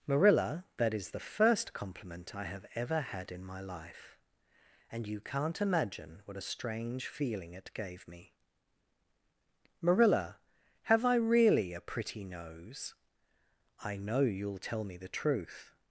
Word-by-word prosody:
Marilla, 170 Hz, +2 st, +5 dB
that 115 Hz, -2 st, +2 dB
is 105 Hz, -4 st, -4 dB
the -, -, -6 dB
first 220 Hz, 0 st, +3 dB
compliment 90 Hz, -1 st, -10 dB
I 100 Hz, 0 st, -5 dB
have 95 Hz, +3 st, -8 dB
ever 120 Hz, +7 st, 0 dB
had 95 Hz, -10 st, -7 dB
in 90 Hz, 0 st, -9 dB
my 95 Hz, 0 st, -9 dB
life 85 Hz, -3 st, -11 dB, 0.7 s
and 115 Hz, -1 st, -5 dB
you 105 Hz, -1 st, -5 dB
can't 150 Hz, -, -3 dB
imagine 100 Hz, -, -1 dB
what 100 Hz, -, -11 dB
a 100 Hz, -, -7 dB
strange 115 Hz, +5 st, -4 dB
feeling 105 Hz, -, -4 dB
it 95 Hz, +1 st, -13 dB
gave 90 Hz, -4 st, -8 dB
me. 85 Hz, +1 st, -17 dB, 1.5 s
Marilla, 180 Hz, +7 st, +5 dB, 0.5 s
have 225 Hz, +1 st, +5 dB
I 245 Hz, 0 st, +6 dB
really 230 Hz, -, +6 dB
a 85 Hz, -, -6 dB
pretty 100 Hz, +3 st, -6 dB
nose? 85 Hz, -2 st, -9 dB, 0.9 s
I 105 Hz, -, -5 dB
know 105 Hz, +7 st, 0 dB
you'll 100 Hz, -6 st, 0 dB
tell 110 Hz, +3 st, -4 dB
me 95 Hz, -4 st, -9 dB
the 95 Hz, +1 st, -11 dB
truth." 125 Hz, -, -2 dB
105 Hz, 145 wpm, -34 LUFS, 95-145 Hz, 1.5 s, I